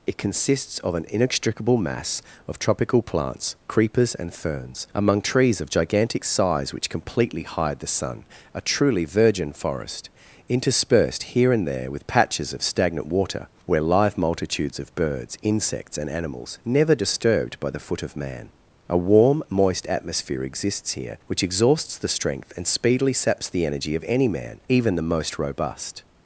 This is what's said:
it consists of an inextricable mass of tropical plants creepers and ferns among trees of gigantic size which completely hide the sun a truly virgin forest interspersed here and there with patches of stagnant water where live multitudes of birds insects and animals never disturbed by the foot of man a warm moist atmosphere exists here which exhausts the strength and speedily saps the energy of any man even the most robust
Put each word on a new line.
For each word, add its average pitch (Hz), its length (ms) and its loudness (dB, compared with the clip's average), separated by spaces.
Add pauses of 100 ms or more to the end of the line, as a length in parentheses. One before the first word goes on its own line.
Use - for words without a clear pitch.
it 92 100 -4
consists - 600 -2
of 87 160 -2
an 82 140 -2
inextricable 117 680 2
mass 67 460 -4 (240)
of - 100 -8
tropical 113 460 2
plants 67 520 -4 (120)
creepers 113 480 2
and 85 180 -8
ferns 65 640 -8
among 101 260 2
trees 127 400 2
of 71 80 -6
gigantic 104 540 2
size 80 500 0
which - 160 -6
completely 85 540 -2
hide 76 360 -2
the - 80 -8
sun 60 380 -6 (300)
a 95 60 -6
truly 113 440 2
virgin 92 480 4
forest 65 560 -6 (400)
interspersed 123 760 2
here 127 300 2
and 101 140 0
there 65 240 -4
with 71 160 -8
patches - 440 2
of 65 120 -8
stagnant 85 440 0
water 87 400 -2 (180)
where 80 160 2
live 95 360 4
multitudes 82 600 -2
of 69 160 -10
birds 73 480 -4
insects 107 560 -2
and 76 100 -6
animals 69 560 -8
never 151 300 4
disturbed 98 640 0
by 71 100 -2
the 69 100 -8
foot - 220 -4
of 73 140 -8
man 65 380 -8 (360)
a 87 80 2
warm 110 520 6
moist 95 360 2
atmosphere 82 580 -4
exists - 500 -6
here 60 340 -8
which - 160 -2
exhausts 110 540 2
the - 120 -4
strength - 480 -4
and 87 100 -4
speedily 127 460 2
saps - 360 -2
the 85 160 0
energy 71 300 -2
of 82 100 -4
any 127 220 2
man 67 400 -4
even 117 280 4
the 82 80 0
most 80 340 -2
robust 71 680 -6 (200)